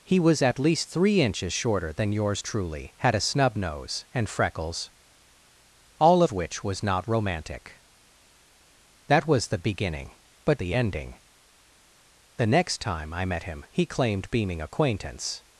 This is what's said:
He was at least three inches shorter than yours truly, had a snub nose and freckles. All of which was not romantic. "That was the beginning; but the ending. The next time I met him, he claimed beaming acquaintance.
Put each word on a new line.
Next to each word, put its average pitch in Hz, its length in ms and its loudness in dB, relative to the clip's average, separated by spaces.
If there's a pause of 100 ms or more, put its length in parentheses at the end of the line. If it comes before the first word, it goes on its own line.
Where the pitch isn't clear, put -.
He 185 160 4
was 160 220 6
at 131 180 4
least 151 300 2
three 196 320 4
inches 98 320 0
shorter 87 400 0
than 104 180 0
yours 104 300 0
truly, 78 560 -6
had 123 180 2
a 98 60 0
snub 131 340 2
nose 78 580 -6
and 113 160 -2
freckles. 85 600 -4 (1080)
All 175 240 8
of 165 120 2
which 87 300 -4
was 98 200 -4
not 92 240 0
romantic. 95 680 -4 (1300)
"That 156 200 4
was 139 220 2
the 104 100 -2
beginning; 87 560 -4 (300)
but 143 160 2
the 90 180 -2
ending. 82 440 -2 (1160)
The 117 100 0
next 156 340 2
time 78 320 -6
I 90 120 -4
met 87 180 -4
him, 73 280 -12
he 175 140 0
claimed 107 460 -2
beaming 92 300 -2
acquaintance. - 840 -4 (160)